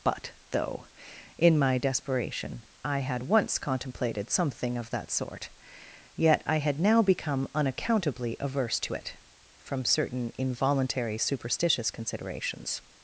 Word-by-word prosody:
But - - -1 0.2
though, - - -3 0.5
in 170 -1 +7
my 135 -3 +4
desperation, 125 - -2 0.2
I 145 -1 0
had 130 -2 -3
once 210 +10 +3
contemplated 125 -5 -3
something 125 -8 0
of 120 -1 -6
that - - -5
sort, - - -3 0.7
yet 160 -1 +5
I 155 0 +2
had 145 -1 0
now 220 +6 +6
become 155 -9 +1
unaccountably 145 - 0
averse 135 -3 -1
to - - -2
it, - - -7 0.5
from 130 -2 -4
certain 120 0 +1
involuntary 130 -3 0
superstitious 125 +2 +1
considerations. 115 -1 -4
135 Hz, 125 wpm, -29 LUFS, 125-150 Hz, 0.7 s, in